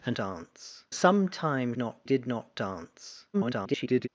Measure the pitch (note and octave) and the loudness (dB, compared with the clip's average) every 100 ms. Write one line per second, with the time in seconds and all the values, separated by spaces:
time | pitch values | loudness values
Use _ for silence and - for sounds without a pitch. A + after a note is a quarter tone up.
0 | - A#2 G2 F2 E2+ - - - _ - | -2 -2 -2 -6 -12 -16 -18 -18 _ 4
1 | F3+ G3+ F#3 - D#3+ C3+ B2 A#2 A#2 - | 6 6 2 0 0 0 0 -2 -4 -6
2 | - C3+ B2 A#2 - - G2+ F2+ E2+ _ | 2 2 2 -4 -6 -4 -4 -4 -10 _
3 | - - - G3+ B2 A#2 G2 C#3+ B2+ B2+ | -20 -20 -4 -2 0 -2 -2 -2 2 2
4 | B2 | 2